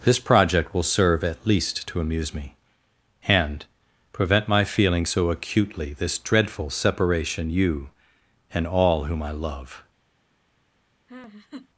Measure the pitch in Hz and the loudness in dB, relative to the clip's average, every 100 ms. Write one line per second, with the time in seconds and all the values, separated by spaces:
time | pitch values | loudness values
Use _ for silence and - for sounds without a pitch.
0 | - 123 - 117 90 87 82 92 82 - | 2 0 4 6 6 2 0 -4 -2 2
1 | 90 82 87 80 110 98 - - - 90 | 2 2 -2 -4 0 0 -2 -8 -8 -6
2 | 80 80 80 78 69 _ _ _ _ _ | -4 -4 -4 -8 -12 _ _ _ _ _
3 | _ _ - 98 76 73 - _ _ _ | _ _ 2 2 2 -6 -14 _ _ _
4 | _ - 92 104 107 104 98 - 98 87 | _ -4 2 2 4 2 2 2 2 2
5 | 85 - 85 82 - 110 101 - 73 71 | 0 0 0 -2 0 0 0 -4 -10 -6
6 | 85 - - 110 104 - 76 - 104 - | -6 -6 0 2 2 -6 -8 -2 -2 0
7 | 90 85 78 - 82 90 92 73 69 _ | 0 0 -2 -6 -4 0 0 -2 -8 _
8 | _ _ _ _ _ 87 82 92 92 80 | _ _ _ _ _ -6 -2 2 4 2
9 | 76 80 76 76 78 71 65 - _ _ | -2 -6 -6 -6 -6 -8 -14 -20 _ _
10 | _ _ _ _ _ _ _ _ _ _ | _ _ _ _ _ _ _ _ _ _
11 | _ 254 233 208 _ 269 - | _ -20 -20 -20 _ -20 -18